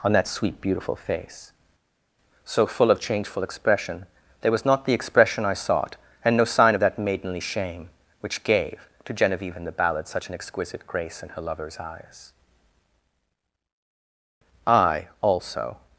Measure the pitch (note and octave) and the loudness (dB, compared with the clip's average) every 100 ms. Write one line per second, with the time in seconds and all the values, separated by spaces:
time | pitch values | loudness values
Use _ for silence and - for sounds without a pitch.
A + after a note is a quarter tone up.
0 | G#2 G#2 - - G#2+ - G2 F#2 - - | 4 2 2 -2 -4 -2 -2 -2 -4 -6
1 | - E2+ - - - _ _ _ _ _ | -4 -6 -6 -18 -20 _ _ _ _ _
2 | _ _ _ _ - - G#2+ - A#2 G2 | _ _ _ _ -4 0 0 4 4 4
3 | - G#2 G2+ - F#2 - - G2+ - E2+ | 2 -4 -4 -6 -8 -2 2 2 0 -10
4 | F#2+ _ _ _ A2+ A2 C3+ C3+ - A#2 | -12 _ _ _ 0 2 2 2 2 -2
5 | - - A2+ - G2+ F#2+ - E2 - - | 2 4 6 4 -2 -2 0 0 0 -10
6 | _ _ A#2 A#2 A2+ - A2+ G#2 G2 - | _ _ 2 2 2 6 6 6 2 2
7 | G#2 F#2+ F#2+ F2+ - G#2+ F#2 E2+ D#2+ _ | -2 -2 -4 -6 -6 -6 -6 -8 -16 _
8 | _ _ - - - G#2 D2 - - _ | _ _ -10 -6 2 2 2 -10 -20 _
9 | - A2+ G2+ F#2 F#2+ F2 E2+ D#2+ F2 D#2 | -12 0 0 0 -6 -8 -8 -2 -2 -2
10 | D#2+ F#2 - F2+ - - F2 D#2+ - F2+ | -6 -8 -8 -12 -10 -8 -8 -10 -8 -6
11 | E2 - D#2 - E2 D#2 D#2 - E2 D#2+ | -6 -12 -14 -10 -8 -8 -10 -10 -12 -14
12 | - - - _ _ _ _ _ _ _ | -18 -20 -20 _ _ _ _ _ _ _
13 | _ _ _ _ _ _ _ _ _ _ | _ _ _ _ _ _ _ _ _ _
14 | _ _ _ _ _ _ - A#2 F2+ D#2 | _ _ _ _ _ _ 4 6 6 0
15 | F2 _ G#2+ F2+ - - A#1 - _ | -6 _ 0 0 -4 -8 -8 -12 _